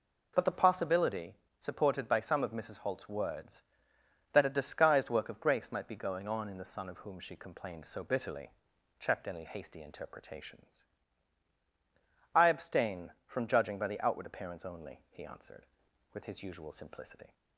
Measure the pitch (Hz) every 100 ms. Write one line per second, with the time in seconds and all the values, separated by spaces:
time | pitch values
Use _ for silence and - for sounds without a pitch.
0 | _ _ _ - 180 - 185 180 147 175
1 | 156 98 85 - _ _ - 131 143 139
2 | 123 113 - 147 120 113 - 104 104 92
3 | - 104 92 76 80 - _ _ _ _
4 | _ _ _ 147 139 139 127 - 160 143
5 | - 117 104 104 156 127 - 107 92 104
6 | 98 92 101 110 104 95 92 - 92 90
7 | 104 92 - 87 92 87 95 82 76 101
8 | 85 131 - 71 65 _ _ _ _ _
9 | - 120 - 87 80 104 - 82 73 -
10 | - - - 76 - - _ - _ _
11 | _ _ _ _ _ _ _ _ _ _
12 | _ _ _ 160 170 151 - 147 113 92
13 | 82 - _ 127 113 123 107 98 101 104
14 | 117 92 92 - 90 87 92 85 76 64
15 | _ - 78 - - - _ _ _ _
16 | _ 104 - 98 98 90 78 - 78 -
17 | - - - _ _